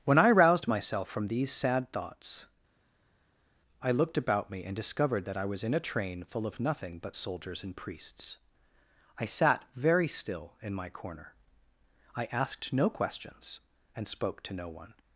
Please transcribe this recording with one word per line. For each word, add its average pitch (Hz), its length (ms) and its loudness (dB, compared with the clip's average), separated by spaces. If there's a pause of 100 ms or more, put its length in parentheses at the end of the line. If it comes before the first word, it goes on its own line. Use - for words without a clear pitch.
When 139 140 6
I 202 140 8
roused 175 360 8
myself 101 400 0
from 107 200 -2
these 123 240 0
sad 127 400 2
thoughts, - 560 -4 (1300)
I 131 80 0
looked 127 280 2
about 107 320 0
me 95 160 -8
and 98 100 -6
discovered 113 480 0
that 95 140 -6
I 98 80 -2
was 101 180 -2
in 113 100 0
a 160 60 2
train 90 460 -4
full 110 200 -6
of 104 140 -6
nothing 98 400 -4
but 98 160 -10
soldiers 90 500 -4
and 98 140 -10
priests. - 600 -6 (800)
I 120 60 -2
sat 143 380 4 (120)
very 165 320 2
still 85 520 -4
in 104 140 -6
my 90 160 -6
corner. 80 460 -12 (800)
I 120 160 -4
asked - 420 -4
no 143 160 4
questions, - 680 -6 (360)
and 110 120 -6
spoke - 360 -4
to 101 120 -8
no 87 140 -8
one. 82 260 -16 (220)